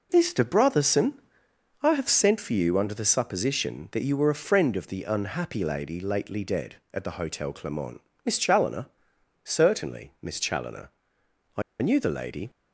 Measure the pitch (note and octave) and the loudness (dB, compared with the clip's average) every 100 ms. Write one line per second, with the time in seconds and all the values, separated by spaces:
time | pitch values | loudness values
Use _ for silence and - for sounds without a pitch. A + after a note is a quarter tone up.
0 | _ F4 E4+ - A2+ G3 C4+ D#3 C#3+ C#3+ | _ 4 4 2 2 4 4 4 2 2
1 | B3+ - _ _ _ _ _ _ D4 D4 | 2 -2 _ _ _ _ _ _ 2 2
2 | B3+ - G3+ G#3+ - G#2+ E2+ F#2 G2+ G#2 | 2 4 4 2 0 2 4 2 0 -2
3 | G#2+ - A#2+ F#2 A#2+ C3+ C#2 A#1+ D#2+ A2+ | 0 0 0 -2 -2 -2 -4 -6 -6 -4
4 | C3+ C#3 D3 D3 - G3 D3+ F#2+ - F#2+ | -2 2 2 0 2 4 4 0 -4 -8
5 | - G#2+ G2+ D3 F3 A#2 D#2+ D2 D2 E2+ | -2 -2 -2 -4 -4 -2 -2 -2 -4 -6
6 | G2 G2+ - G2+ F#2+ F#2 A1+ - _ F#2+ | -2 -4 -4 -8 -2 -4 -4 -16 _ -8
7 | F2+ E2+ E2 - C#2+ C#2+ D#2 D2+ B1+ A#1+ | -8 -6 -6 -4 -8 -6 -6 -6 -6 -10
8 | _ _ - - - G3+ G2 C#2 - _ | _ _ -6 -2 2 2 2 -4 -10 _
9 | _ _ _ _ - - E3 G#3+ C#2 A#1 | _ _ _ _ -6 4 4 4 -6 -10
10 | - _ E2+ - - D#2 A#1+ G#1 G1+ _ | -14 _ -10 -6 -4 -4 -4 -12 -16 _
11 | _ _ _ _ _ - - - C#3 C#4 | _ _ _ _ _ -8 -8 -2 0 2
12 | A2 C2+ B1 D2 A2 _ _ | 0 -4 -6 -8 -10 _ _